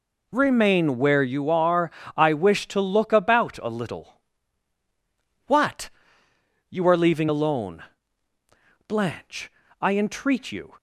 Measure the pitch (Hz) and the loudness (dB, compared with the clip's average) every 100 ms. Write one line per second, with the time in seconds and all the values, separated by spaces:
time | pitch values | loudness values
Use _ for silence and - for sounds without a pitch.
0 | _ _ _ 220 269 247 208 185 160 120 | _ _ _ -2 2 4 4 4 2 2
1 | 143 143 135 139 143 165 165 175 165 - | 2 2 2 -2 -2 0 0 0 -2 -10
2 | - - 156 151 196 202 - 202 196 202 | -12 0 2 4 2 0 -2 -4 0 -2
3 | 214 220 185 233 208 - 117 113 117 87 | 2 0 2 0 0 -8 -10 -8 -8 -10
4 | 76 _ _ _ _ _ _ _ _ _ | -14 _ _ _ _ _ _ _ _ _
5 | _ _ _ _ _ - 254 - - _ | _ _ _ _ _ 0 0 -6 -18 _
6 | _ _ _ _ _ _ _ 180 180 175 | _ _ _ _ _ _ _ 0 2 4
7 | 170 156 156 147 151 139 98 80 - _ | 4 2 -2 0 -2 -4 -6 -12 -20 _
8 | _ _ _ _ _ _ _ _ - 214 | _ _ _ _ _ _ _ _ -8 -4
9 | 98 - _ - - _ _ _ 175 202 | -4 -6 _ -16 -16 _ _ _ -2 0
10 | 208 - 277 262 - 98 71 - | -2 -4 -2 -4 -4 -12 -14 -20